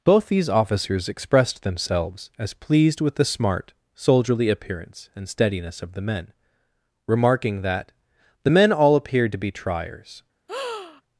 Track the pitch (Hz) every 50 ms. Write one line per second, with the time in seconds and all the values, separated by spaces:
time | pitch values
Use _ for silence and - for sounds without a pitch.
0 | _ 170 190 220 - - 202 190 175 156 95 110 110 - 104 98 - - 98 92
1 | 90 - 98 - - - - 131 123 - - - - 98 90 87 - - 95 87
2 | 82 85 92 - - - _ - 110 - - _ - - 151 156 156 160 151 -
3 | 156 147 - - 139 - - - 113 101 92 - - - _ _ _ _ _ -
4 | - - 131 127 120 120 123 113 120 107 104 - - - 95 85 85 - - -
5 | - _ _ 101 98 - - - 117 104 98 90 85 87 - - - 87 90 98
6 | 98 107 110 90 85 - _ _ _ _ _ _ _ _ _ _ _ _ _ _
7 | _ - 113 120 120 120 127 123 - 113 101 98 95 95 92 92 - _ _ _
8 | _ _ _ _ _ _ _ _ _ 151 156 185 208 214 202 151 151 143 147 147
9 | 143 - 135 127 120 110 101 95 104 101 - - - 95 87 82 82 80 76 -
10 | - - - - _ _ _ _ _ - 403 523 554 480 453 427 381 330 302 277
11 | _ _ _